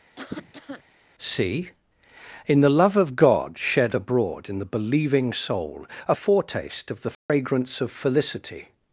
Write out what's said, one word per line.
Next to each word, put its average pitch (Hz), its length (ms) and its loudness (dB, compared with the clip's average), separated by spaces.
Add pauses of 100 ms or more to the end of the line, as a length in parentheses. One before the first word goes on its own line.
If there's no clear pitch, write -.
(1160)
See, 117 540 -4 (720)
in 143 160 6
the 143 80 6
love 180 260 4
of 156 200 2
God 107 420 4
shed - 380 0
abroad 98 560 -2
in 98 80 -6
the 98 140 -8
believing 131 600 0
soul, 78 540 -6 (200)
a 170 80 2
foretaste - 800 -2
of - 140 -10
the 117 80 -4
fragrance 131 680 -2
of 120 120 -4
felicity. - 800 -4 (240)